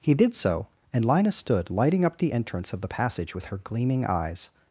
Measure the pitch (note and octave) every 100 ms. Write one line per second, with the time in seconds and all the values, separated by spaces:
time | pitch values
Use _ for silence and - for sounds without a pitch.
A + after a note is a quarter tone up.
0 | - D3 A#3 - F#2+ E2 F#2 _ _ B2
1 | A2+ D#3 G#3 - - G#2 E2 F#2 C#3 F#3
2 | F3 - E3+ A#2+ A2+ F2 F2+ F#2 F#2+ -
3 | B2 - E2+ F2+ - G2 - A2+ B2+ C3
4 | A#2 F2+ E2 E2+ - _ _